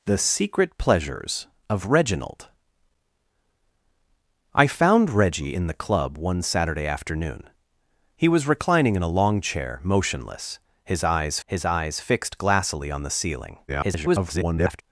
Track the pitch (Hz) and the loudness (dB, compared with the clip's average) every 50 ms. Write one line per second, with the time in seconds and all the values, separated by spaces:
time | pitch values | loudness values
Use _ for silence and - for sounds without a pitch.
0 | _ - 196 92 - - - - 202 202 - - 190 - _ - - 139 104 85 | _ 2 0 2 2 0 0 0 -2 0 2 0 0 0 _ -2 4 4 4 4
1 | 73 71 65 - - - - - - _ _ _ _ - 107 98 95 98 135 165 | 4 -4 -8 -8 -8 -8 -8 -8 -10 _ _ _ _ -4 -4 -4 0 4 4 4
2 | 165 113 95 71 62 - - - - _ _ _ _ _ _ _ _ _ _ _ | 4 2 -2 -4 -4 -8 -12 -16 -20 _ _ _ _ _ _ _ _ _ _ _
3 | _ _ _ _ _ _ _ _ _ _ _ _ _ _ _ _ _ _ _ _ | _ _ _ _ _ _ _ _ _ _ _ _ _ _ _ _ _ _ _ _
4 | _ _ _ _ _ _ _ _ _ _ _ - 143 139 - - 165 180 214 233 | _ _ _ _ _ _ _ _ _ _ _ 4 4 4 4 2 4 4 6 4
5 | 226 175 107 104 104 90 76 - 73 71 69 87 87 80 - _ - - 107 85 | 4 4 4 4 4 4 2 -2 -6 -4 -4 -2 -2 -4 -4 _ -2 -2 0 0
6 | 69 67 71 76 80 92 90 90 85 - - 95 85 82 78 73 76 73 73 - | 0 -2 -6 -6 -4 -2 -2 -2 -2 0 0 0 0 0 -2 -4 -2 -4 -4 -6
7 | - - 80 78 82 78 57 - - - _ _ _ _ _ _ _ _ _ _ | -6 -6 -4 -4 -4 -6 -6 -10 -14 -20 _ _ _ _ _ _ _ _ _ _
8 | _ _ _ _ 165 170 170 165 135 147 151 - - - 175 165 143 117 101 92 | _ _ _ _ 2 4 4 2 2 2 0 0 2 2 4 4 4 4 2 2
9 | 87 82 85 90 101 104 107 101 - - - 82 67 62 62 62 73 92 98 98 | 0 2 2 4 4 4 2 0 -2 -4 -6 -4 -6 -6 -10 -6 -2 2 2 2
10 | 92 - - 67 58 50 50 - - - - - _ _ _ _ _ - 95 80 | 2 0 -4 -6 -10 -12 -14 -12 -12 -12 -14 -16 _ _ _ _ _ -4 -4 -2
11 | - 82 82 80 76 76 69 - - _ 101 90 - 87 85 85 78 78 76 - | 0 0 0 0 -2 -2 -4 -6 -6 _ -6 -4 -2 -2 -2 -2 -2 -4 -6 -8
12 | - - 120 113 - - - _ 95 101 98 98 92 - - 76 71 73 71 71 | -2 -2 -2 -2 -2 -8 -8 _ 2 2 2 2 2 -2 -6 -6 -6 -6 -6 -6
13 | 71 69 - - - 87 73 60 - 50 - - _ - 69 71 71 98 87 82 | -6 -4 -6 -4 -4 -4 -6 -6 -10 -14 -16 -18 _ -8 -6 -2 -2 -2 -2 -2
14 | 78 170 180 101 92 85 - 85 82 85 82 80 85 82 - - _ _ | 0 0 2 2 0 -2 -2 -2 0 0 2 2 0 0 -2 -6 _ _